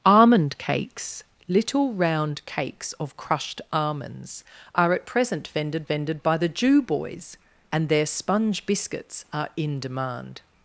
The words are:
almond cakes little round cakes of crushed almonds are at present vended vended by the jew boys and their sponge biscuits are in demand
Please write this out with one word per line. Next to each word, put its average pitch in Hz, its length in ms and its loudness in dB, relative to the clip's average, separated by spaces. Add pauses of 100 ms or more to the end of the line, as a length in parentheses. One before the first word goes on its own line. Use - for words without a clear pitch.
almond 208 520 8
cakes - 640 -6 (240)
little 233 460 0
round 160 540 0
cakes - 460 -8
of - 240 -10
crushed - 440 -4 (100)
almonds 143 720 -4 (300)
are 175 200 4
at - 120 -2
present 240 440 -2
vended 151 380 -4
vended 151 380 -2
by 160 140 4
the 165 140 0
jew 269 320 4
boys - 560 -6 (340)
and 156 160 2
their 151 180 4
sponge 208 600 -2
biscuits - 680 -6
are 151 240 -4
in 147 240 -2
demand 131 600 -8 (220)